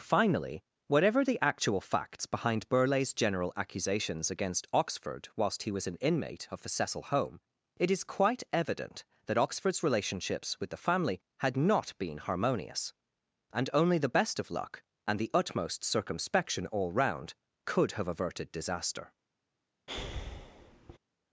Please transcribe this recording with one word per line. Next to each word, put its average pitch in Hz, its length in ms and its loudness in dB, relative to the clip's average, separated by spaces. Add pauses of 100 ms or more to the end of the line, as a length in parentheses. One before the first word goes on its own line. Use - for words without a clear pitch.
Finally, 113 600 2 (260)
whatever 208 360 6
the 262 180 2
actual 127 380 2
facts - 460 -4
behind 110 420 0
Burleigh's 131 460 2
general 95 420 0
accusations 98 760 -2
against 92 420 -2
Oxford - 600 -2
whilst 101 280 0
he 110 80 -2
was 98 140 -2
an 87 120 -4
inmate 127 520 -2
of - 140 -10
the - 60 -8
Cecil - 340 -4
home, 90 360 -2 (380)
it 175 140 2
is 190 120 0
quite 220 480 0
evident - 540 -2 (220)
that 110 100 2
Oxford's - 460 2
relationships 104 760 0
with 95 120 -6
the - 140 -10
family 170 360 0 (200)
had 131 160 0
not 165 420 2
been 78 200 -4
harmonious, 92 760 -2 (580)
and 123 220 0
only 170 240 6
the 139 180 0
best 208 240 2
of - 100 -6
luck - 320 -6 (240)
and 104 120 0
the 110 160 -2
utmost - 500 0
circumspection - 840 -2
all 95 240 -2
round 92 420 -2 (320)
could 151 260 2
have 90 160 -2
averted 85 440 -4
disaster. 85 600 -6 (2250)